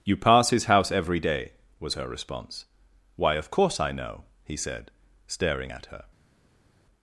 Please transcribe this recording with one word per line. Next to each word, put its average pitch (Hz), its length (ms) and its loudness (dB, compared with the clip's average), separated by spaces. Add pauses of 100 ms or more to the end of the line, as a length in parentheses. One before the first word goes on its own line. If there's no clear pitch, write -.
You 98 140 2
pass 117 320 6
his 117 160 2
house 101 260 4
every 87 280 0
day," 76 320 -4 (280)
was 73 140 -8
her 67 140 -6
response. 62 580 -12 (520)
"Why, 78 180 2
of 76 160 -6
course 190 280 2
I 71 120 -2
know," 62 320 -10 (200)
he 76 140 -8
said, 60 320 -10 (380)
staring 67 440 -4
at 62 180 -16
her. - 180 -18 (960)